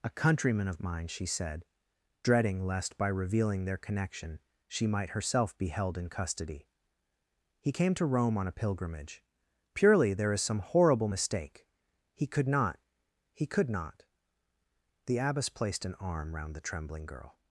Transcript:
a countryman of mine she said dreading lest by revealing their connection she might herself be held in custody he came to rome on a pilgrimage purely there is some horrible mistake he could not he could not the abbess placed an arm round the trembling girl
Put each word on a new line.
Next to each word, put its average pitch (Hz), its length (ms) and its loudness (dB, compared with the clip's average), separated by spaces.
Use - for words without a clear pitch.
a 113 60 -4
countryman 127 580 2
of 90 140 -4
mine 85 260 -4
she 90 200 -6
said 82 360 -4
dreading 107 420 4
lest 92 320 -4
by 101 100 2
revealing 98 580 0
their 95 120 -2
connection 92 600 -6
she - 200 -2
might 101 240 -2
herself 110 460 0
be 95 100 -2
held 92 280 -2
in 87 140 -6
custody 80 580 -6
he 143 120 -2
came 180 260 2
to 170 100 0
rome 120 320 2
on 95 100 0
a 87 40 -2
pilgrimage 85 720 -6
purely 180 400 6
there 104 180 2
is 104 100 0
some 107 180 0
horrible 131 500 6
mistake 92 600 -4
he 147 140 -2
could 139 200 0
not 131 320 2
he 147 140 -2
could 160 240 0
not 85 340 -6
the 123 100 0
abbess 139 320 -2
placed - 360 -4
an 92 100 -4
arm 80 400 -6
round 78 200 -8
the 76 120 -12
trembling 78 400 -8
girl 67 320 -16